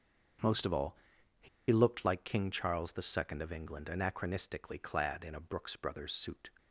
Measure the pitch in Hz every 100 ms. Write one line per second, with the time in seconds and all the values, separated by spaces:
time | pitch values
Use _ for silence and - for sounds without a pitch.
0 | _ _ _ - 110 110 98 78 71 -
1 | - _ _ _ - _ - 113 120 -
2 | 95 92 - 107 98 - 92 85 85 -
3 | - - 76 76 80 80 78 76 78 87
4 | 95 - 90 92 - - - - - 82
5 | 73 69 82 76 82 87 - - 71 71
6 | 73 - - - - _ _